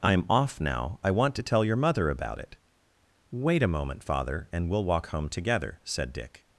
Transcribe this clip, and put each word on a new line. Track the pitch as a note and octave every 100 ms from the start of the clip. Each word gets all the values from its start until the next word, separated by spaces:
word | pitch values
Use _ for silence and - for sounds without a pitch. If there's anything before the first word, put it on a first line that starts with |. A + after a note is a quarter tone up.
I'm | F#2 F#2+ -
off | A#2 C#3 -
now; | D2+ B1 C2+ -
I | G2
want | F#2+ C#3
to | C3+
tell | - A2+
your | G#2+
mother | A2+ D#3 D#3 D#2
about | C2+ A#1 G#1+
it." | - - _ _ _ _ _ _ _
"Wait | B2 D3 E3+
a | A2
moment, | D#2 C#2 C2+
father, | - C#2 B1+ D2+ D2
and | E2+ E2+
we'll | G#2
walk | F#2 E2+ -
home | D#2+ D2+
together," | - F2+ A#2 A1 -
said | - - C2
Dick. | B1+ A#1+ - _